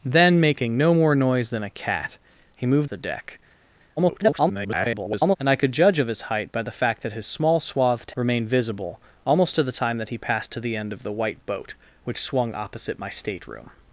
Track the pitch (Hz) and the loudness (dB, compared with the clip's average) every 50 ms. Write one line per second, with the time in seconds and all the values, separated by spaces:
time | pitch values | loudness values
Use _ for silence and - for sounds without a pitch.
0 | - 131 127 165 175 180 175 170 160 151 143 - 127 117 113 127 147 170 170 165 | -4 2 4 6 6 8 8 6 6 4 2 2 -2 0 2 2 4 4 6 6
1 | 160 156 147 139 131 131 127 127 117 117 120 110 104 98 _ - - 117 98 82 | 6 4 4 4 4 4 2 2 0 -2 -4 -4 -6 -6 _ -8 -4 -4 -4 -4
2 | 71 - - - _ _ _ _ _ _ _ - 127 123 135 147 151 139 - 85 | -4 -8 -12 -16 _ _ _ _ _ _ _ -4 0 2 2 2 2 0 -6 -8
3 | - 90 69 - - - - - _ _ _ _ _ _ _ _ _ _ _ 156 | -6 -8 -8 -8 -10 -16 -20 -20 _ _ _ _ _ _ _ _ _ _ _ 0
4 | 180 175 - - 196 220 226 - 143 - 101 98 101 98 110 - 101 120 113 104 | 0 0 0 2 2 2 4 4 0 0 0 -4 -4 -4 -2 0 0 0 -2 -2
5 | 95 92 113 123 151 185 196 _ 135 139 135 - 147 131 120 127 170 202 185 147 | -4 -4 0 0 2 2 2 _ 2 2 2 2 2 0 4 4 4 4 6 4
6 | 131 113 110 - - - 110 107 98 - - 117 110 117 - - 127 117 113 - | 0 0 -2 -4 -2 -2 -2 -2 -2 -4 -4 -6 -6 -6 -4 -2 0 0 0 -2
7 | - 117 104 113 104 - - - 156 156 165 165 - - - 135 131 123 123 113 | -6 -8 -8 -6 -8 -8 -4 -2 0 2 2 0 -2 -4 0 2 2 2 2 0
8 | - - - 135 120 123 120 120 113 110 127 127 117 113 107 98 95 87 78 - | -4 -10 -4 -2 0 0 0 0 0 2 0 0 2 0 -4 -6 -8 -8 -10 -12
9 | _ - _ _ _ 131 147 180 180 165 - - 143 127 120 - 127 117 117 113 | _ -20 _ _ _ 2 4 4 4 2 2 0 0 0 -2 -2 -2 0 -2 -2
10 | 110 - 123 110 - - 117 110 - - - 120 113 120 113 107 107 104 104 95 | -4 -6 -8 -8 -4 -2 -2 -2 -4 -6 -8 -6 -4 -4 -4 -4 -4 -6 -8 -6
11 | - 107 104 107 113 110 87 - _ - 101 95 - - - _ - - _ _ | -6 -6 -4 -2 -4 -4 -4 -8 _ -6 -6 -6 -6 -14 -18 _ -20 -20 _ _
12 | _ - 120 - - - - 131 120 117 107 - 107 - - - - - - - | _ -6 -6 -4 -4 -2 0 -2 -2 -2 -4 -8 -8 -8 -8 -8 -6 -6 -6 -6
13 | 98 101 - - - 107 98 87 - 57 55 53 60 - - _ _ _ | -8 -8 -8 -6 -6 -6 -8 -8 -10 -14 -16 -16 -16 -20 -20 _ _ _